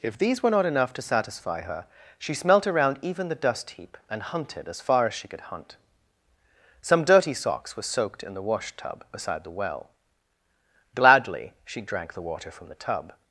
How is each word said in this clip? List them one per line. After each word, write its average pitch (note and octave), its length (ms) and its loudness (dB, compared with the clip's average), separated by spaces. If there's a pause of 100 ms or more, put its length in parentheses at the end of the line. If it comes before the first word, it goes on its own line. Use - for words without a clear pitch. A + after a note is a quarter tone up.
If A2 160 -6
these A#3+ 240 0
were A#3+ 80 2
not G3+ 160 4
enough C3+ 280 2
to - 80 -10
satisfy G2+ 600 -2
her, E2+ 240 -8 (320)
she - 160 -8
smelt F#3+ 320 4
around D3 360 2
even F3+ 260 -4
the D#3+ 80 -4
dust - 360 -2
heap, - 260 -18 (120)
and G#2+ 140 -6
hunted - 440 -6
as F2 140 -12
far B2 260 4
as G#2+ 60 -4
she - 140 -12
could - 140 -14
hunt. - 360 -16 (1040)
Some E3 220 4
dirty F3+ 320 6
socks - 420 -4
were G#2+ 60 -8
soaked - 400 -4
in G2+ 100 -12
the F#2+ 80 -8
wash G#2 340 -4
tub - 360 -10
beside D#2+ 320 -6
the E2+ 80 -14
well. E2+ 400 -6 (1040)
Gladly, B2 580 6 (100)
she - 180 -10
drank F#2 320 -8
the F#2 80 -10
water E2 280 -10
from - 180 -18
the - 80 -16
tub. E2 380 -6 (160)